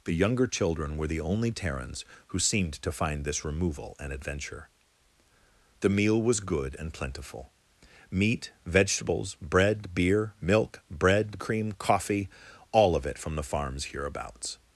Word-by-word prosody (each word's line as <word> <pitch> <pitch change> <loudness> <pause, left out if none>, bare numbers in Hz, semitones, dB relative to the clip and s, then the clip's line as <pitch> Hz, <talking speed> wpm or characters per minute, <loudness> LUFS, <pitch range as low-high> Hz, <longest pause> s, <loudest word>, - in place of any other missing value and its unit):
The - - -2
younger 120 +9 +3
children 80 -6 -1
were 75 0 -2
the 80 +1 -3
only 105 +9 0
Terrans 75 - -6 0.2
who 95 - -4
seemed 90 -4 +3
to - - -5
find 75 -2 -3
this 75 +2 -2
removal 80 0 -4
an - - -9
adventure. 70 0 -8 1.1
The - - +4
meal 105 +3 +4
was 120 -1 +3
good 90 -9 -3
and 80 +1 -9
plentiful: 65 -5 -10 0.6
meat, 105 +6 +1
vegetables, 95 +1 +2
bread, 100 +1 +2
beer, 100 +5 +2
milk, 110 +3 +2
bread 100 +2 +2
cream, 110 +1 -2
coffee, 100 0 +1 0.4
all - - +7
of - - -3
it - - -5
from 80 - -6
the 75 - -2
farms 70 -1 -4
hereabouts. 70 +1 -7
95 Hz, 145 wpm, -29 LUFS, 75-105 Hz, 1.1 s, all